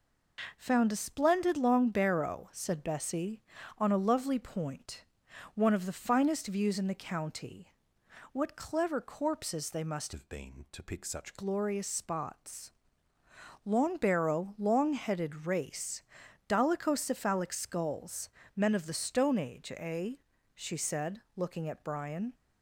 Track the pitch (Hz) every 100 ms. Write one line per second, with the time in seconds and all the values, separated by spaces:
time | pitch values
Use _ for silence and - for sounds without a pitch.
0 | _ _ _ - - - - 247 226 208
1 | - - 294 370 359 302 247 247 247 202
2 | 196 175 143 - - - - 160 165 151
3 | - 170 180 220 _ - - - 208 196
4 | 196 254 269 262 - 196 147 135 - -
5 | _ _ _ - - - 220 208 180 -
6 | - 247 285 311 - 196 208 196 190 185
7 | - 170 156 - - - - _ _ _
8 | _ - - 254 294 - - 311 339 277
9 | - - 294 302 - 160 143 160 160 151
10 | - 76 _ 73 65 67 67 - - 87
11 | - - - - 196 196 208 202 196 -
12 | - 160 147 - - - - _ _ _
13 | _ _ _ - - - 202 214 311 370
14 | 208 175 160 156 196 208 202 240 302 269
15 | - 185 160 156 160 180 131 - - -
16 | _ - - - _ 202 277 349 - 294
17 | - 240 208 190 175 - - 175 160 127
18 | 170 - - - - - 208 214 160 156
19 | - 247 277 240 127 - - - 165 165
20 | 196 277 _ _ _ - - 160 - 151
21 | 156 208 _ - 175 170 160 131 - 147
22 | 147 156 233 - _ _